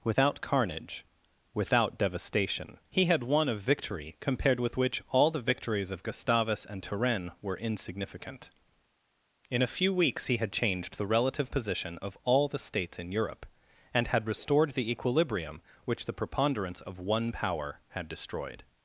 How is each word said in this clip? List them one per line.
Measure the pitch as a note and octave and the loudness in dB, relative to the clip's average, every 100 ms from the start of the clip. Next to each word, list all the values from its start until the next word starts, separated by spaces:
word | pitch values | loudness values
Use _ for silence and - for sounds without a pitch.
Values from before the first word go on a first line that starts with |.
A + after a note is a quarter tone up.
Without | A#2 G#2+ C#3 - | 2 4 4 2
carnage, | - C#3 G#2 D#2 B2 - - _ _ _ _ | 0 2 2 -2 -8 -12 -14 _ _ _ _
without | G#2+ G2 A#2+ A2 - | -4 4 4 4 2
devastation, | G2 F2 - G#2+ G2 - - - _ | 0 0 -2 0 0 -2 -6 -14 _
he | - | 0
had | F3 D#3+ | 2 2
won | A#2+ D3 D3 | 2 2 2
a | |
victory | G#2+ G#2 C#3+ - F2 D2+ - | -2 0 0 0 -6 -8 -6
compared | - B2+ C#3 B2 | -4 2 2 4
with | A#2+ | 0
which | - B2+ - - | 0 0 0 0
all | C3 D3+ | 4 4
the | D#3 | 2
victories | A#2 B2+ - G#2 F#2 | -2 -2 0 -2 -2
of | F#2+ | -4
Gustavus | A2+ - - A#2 A2+ G#2+ | -6 -4 2 2 2 -2
and | - G2 | -4 -8
Turenne | - G2+ B2 A2 F2 - | -6 -2 0 0 -4 -6
were | G2+ F#2 | -6 -4
insignificant. | A2+ G#2+ - G2 G2 G#2+ - C3 - _ _ _ _ _ _ _ _ _ - | -2 -2 -4 -6 -6 -8 -12 -12 -16 _ _ _ _ _ _ _ _ _ -2
In | B2 | 0
a | B2 | 2
few | - F#3 | 2 2
weeks | F#3 D#3 - - | 4 2 0 -2
he | A#2+ | 0
had | A2 | 0
changed | - A2 F2+ F2+ - | 0 0 0 -4 -4
the | G2+ | 2
relative | A2+ B2+ - C3 | 2 2 -2 -2
position | C3+ G#2+ F#2 E2+ E2+ | -2 -2 -4 -4 -6
of | G2+ - | -8 -4
all | - C3 D3 | 4 4 4
the | - | -2
states | - G#2 F2+ - | -2 -2 -4 -6
in | F2 | -2
Europe, | G2+ F#2 - - _ _ _ _ | 0 -2 -4 -16 _ _ _ _
and | A#2+ A#2 | 0 2
had | A#2+ A2 | 0 0
restored | G#2 - C#3+ D#3 | -4 2 4 4
the | C3+ A2+ | 0 -2
equilibrium | A#2 B2+ C3+ D#3+ G#2 D#2 D2+ _ - | 0 2 2 2 -2 -4 -10 _ -10
which | - A#2 | -4 -4
the | - | -4
preponderance | - G#2+ - C#3+ A#2 F#2 F2 | -4 -4 2 2 2 -2 -6
of | - F#2 | -10 -8
one | F#2 A2 A2+ | 0 2 0
power | A2+ G2+ E2+ D2 - _ | -2 -2 0 -4 -8 _
had | F#2+ D#2+ | -10 -8
destroyed. | D#2+ - E2+ C#2 A#1 - _ | -10 -6 -6 -6 -10 -20 _